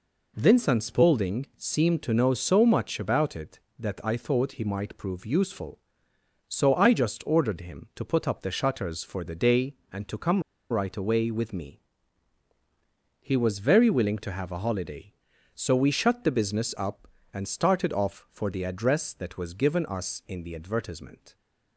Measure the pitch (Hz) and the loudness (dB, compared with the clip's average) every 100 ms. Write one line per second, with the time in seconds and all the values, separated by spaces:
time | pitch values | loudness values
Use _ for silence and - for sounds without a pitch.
0 | _ _ _ - 139 247 196 117 - - | _ _ _ 2 4 6 4 0 0 4
1 | 123 127 92 107 135 _ - - 170 165 | 4 4 0 -2 -6 _ -6 0 2 2
2 | - 113 127 123 - 190 233 151 - - | 0 2 2 0 2 4 6 4 0 -6
3 | 95 127 151 - 78 - _ - 113 - | 0 0 0 -4 -12 -16 _ -6 -6 -4
4 | 110 120 - 131 135 - 104 98 101 - | -4 -4 0 0 0 -2 -4 -2 -4 -6
5 | 98 90 104 156 190 - 76 - _ _ | -6 -6 -2 0 0 -4 -10 -12 _ _
6 | _ _ _ _ _ - 139 135 220 175 | _ _ _ _ _ 2 2 6 4 4
7 | 113 - - 160 123 87 85 76 - - | 0 -2 0 2 2 -4 -8 -12 -16 -12
8 | 113 165 - 107 95 - 135 - 90 82 | -2 -2 -2 -4 -6 -2 -2 -2 -6 -6
9 | - 95 85 85 120 123 131 - _ 98 | -8 -8 -6 0 4 4 0 -8 _ -10
10 | 107 - 165 196 - _ _ 110 98 - | -6 -4 0 0 -2 _ _ -2 0 -2
11 | 98 113 113 113 113 92 71 - _ _ | 0 2 2 -2 -4 -6 -8 -16 _ _
12 | _ _ _ _ _ _ _ _ _ _ | _ _ _ _ _ _ _ _ _ _
13 | _ _ - 135 117 98 104 202 240 139 | _ _ -2 2 2 0 4 6 6 4
14 | 104 104 104 90 90 90 110 104 85 73 | 2 0 -4 -6 -6 -4 -2 -2 -4 -10
15 | - _ _ _ _ - - 131 139 - | -16 _ _ _ _ -8 0 2 2 2
16 | 233 240 160 123 101 104 117 - 98 - | 0 2 0 0 0 -2 -4 -4 -6 -6
17 | - _ _ 101 98 - 175 185 170 - | -20 _ _ -8 -8 0 2 2 0 0
18 | 101 - _ - 101 92 92 92 117 151 | -2 -4 _ -6 -4 -4 -6 -2 0 0
19 | - - 90 - 87 95 139 175 165 92 | -4 -10 -12 -8 -10 -2 0 0 -4 -6
20 | - - - 92 85 80 85 113 - 82 | -8 -12 -10 -10 -8 -10 -4 -4 -4 -12
21 | - 50 - _ _ _ _ | -14 -20 -20 _ _ _ _